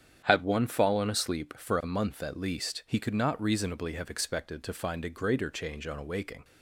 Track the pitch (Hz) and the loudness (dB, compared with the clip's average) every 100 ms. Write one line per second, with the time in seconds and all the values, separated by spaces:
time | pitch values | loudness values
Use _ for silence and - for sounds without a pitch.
0 | - - - 101 90 104 117 - 101 104 | -20 -2 4 4 6 2 2 4 4 4
1 | 104 101 - 85 78 - - 90 87 92 | 2 0 0 -2 -4 -12 0 0 2 0
2 | 104 - 76 - 95 85 - - - 113 | 0 -2 -6 -2 -2 -2 -4 -6 -2 -2
3 | - 107 131 165 107 107 98 82 85 80 | 0 0 0 2 2 2 0 -2 -4 -4
4 | 87 82 - 82 - 78 - - 87 85 | -6 -6 -2 -2 -4 -8 -8 -4 -4 -2
5 | 82 82 95 131 82 - 82 76 78 73 | -6 -2 0 2 0 -4 -6 -6 -6 -6
6 | 71 95 98 - - - | -4 -4 -4 -12 -18 -20